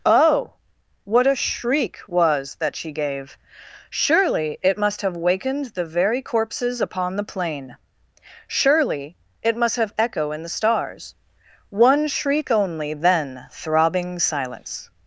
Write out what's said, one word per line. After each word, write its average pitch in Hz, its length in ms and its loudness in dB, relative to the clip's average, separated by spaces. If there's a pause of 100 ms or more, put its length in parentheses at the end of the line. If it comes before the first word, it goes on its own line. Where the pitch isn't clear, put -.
Oh! 233 500 4 (520)
what 240 220 4
a 269 80 4
shriek 254 720 -2
was 160 540 0
that 156 160 -2
she 156 160 -8
gave! 143 440 -6 (520)
Surely 214 720 0
it 190 160 2
must 208 240 -2
have 180 140 -2
wakened 196 580 0
the 180 100 -2
very 185 380 0
corpses 240 580 -2
upon 185 360 -2
the 208 80 -2
plain. 156 520 -6 (680)
Surely 190 720 0 (260)
it 226 140 2
must 233 200 0
have 220 220 -2
echo 170 320 0
in 156 140 -6
the 165 40 -10
stars. 160 680 -2 (540)
One 262 360 4
shriek 294 460 -2
only 165 420 0
then 147 580 0
throbbing 165 680 0
silence. - 680 -6 (180)